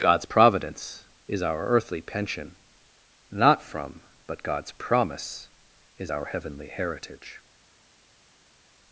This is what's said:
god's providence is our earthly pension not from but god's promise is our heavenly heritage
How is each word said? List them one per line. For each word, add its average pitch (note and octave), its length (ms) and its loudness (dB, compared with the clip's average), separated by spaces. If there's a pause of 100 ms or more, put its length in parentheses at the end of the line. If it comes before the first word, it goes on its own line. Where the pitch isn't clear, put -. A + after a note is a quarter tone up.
god's E2+ 240 4
providence - 800 2 (240)
is F#2+ 160 -2
our E2 240 -2
earthly A2 340 2
pension D#2+ 540 -6 (760)
not A#2+ 280 6
from C#2+ 380 -10 (280)
but E2 160 -8
god's D2 280 -4
promise - 800 -2 (480)
is F2+ 120 -6
our D2 200 -4
heavenly D2 400 -8
heritage - 760 -8 (1500)